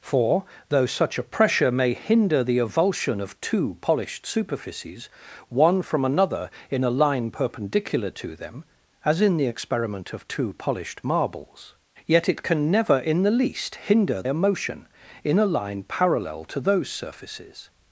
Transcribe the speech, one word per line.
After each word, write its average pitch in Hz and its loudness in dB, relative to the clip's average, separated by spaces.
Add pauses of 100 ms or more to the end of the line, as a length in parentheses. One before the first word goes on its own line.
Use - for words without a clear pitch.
For, 135 2 (240)
though 131 4
such - -2
a 123 -6
pressure - 2
may 123 2
hinder 190 2
the 123 2
avulsion 120 0
of - -8
two 131 0
polished - -2
superficies, - -6 (380)
one 160 4
from 139 0
another, 131 0 (220)
in 131 0
a 127 2
line 131 2
perpendicular 117 -2
to 80 -10
them, 85 -14 (400)
as 165 2
in 196 4
the 143 2
experiment 113 -4
of 101 -12
two 113 -4
polished - -6
marbles; 120 -4 (320)
yet 165 4
it - -2
can 156 0
never 190 4
in 160 0
the 208 4
least - -2
hinder 156 2
a 135 0
motion, - -2 (340)
in 160 2
a 214 4
line 101 -2
parallel 101 -2
to - -6
those 175 0
surfaces. - -14 (220)